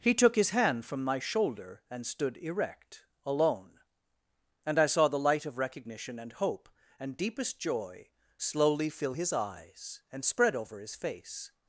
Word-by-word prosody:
He 240 +1 +5
took 240 0 +8
his 210 -3 +5
hand 210 - +3
from 135 +3 -5
my 130 0 0
shoulder 130 - -2
and 120 -1 -8
stood 135 -5 -2
erect, 165 +1 -6 0.2
alone; 140 -9 +1 0.9
and 155 +1 +2
I 155 - +8
saw 155 +1 +6
the 145 0 -2
light 145 +2 +3
of 130 -4 -8
recognition 125 -3 -6
and 115 0 -11
hope - - -3 0.3
and 135 0 -7
deepest 235 - -3
joy 480 +1 -4 0.3
slowly 150 0 +2
fill 145 -3 -4
his 175 +5 -1
eyes 90 -5 -6
and 135 0 -9
spread 240 - +4
over 110 -2 -7
his 105 +1 -9
face. - - -7
145 Hz, 165 wpm, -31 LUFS, 125-175 Hz, 0.9 s, took